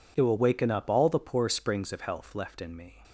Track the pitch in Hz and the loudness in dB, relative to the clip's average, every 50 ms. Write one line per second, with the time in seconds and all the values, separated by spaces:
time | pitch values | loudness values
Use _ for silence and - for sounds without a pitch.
0 | - - - - 131 117 110 104 123 123 127 - 131 117 113 98 - - 104 123 | -20 -4 0 2 2 2 4 4 4 2 2 2 0 0 0 -2 -2 0 2 4
1 | 151 165 160 156 - - - 127 120 110 - - _ 117 104 101 98 - 98 - | 4 4 2 0 -4 -2 -2 -2 0 0 -2 -2 _ -2 -2 -2 -4 -6 -8 -8
2 | - - 90 78 - - - 104 95 - - - 92 82 85 85 87 90 - - | -6 -8 -8 -8 -10 -10 -8 -8 -8 -8 -10 -12 -12 -12 -12 -14 -16 -18 -20 -20
3 | - - | -20 -20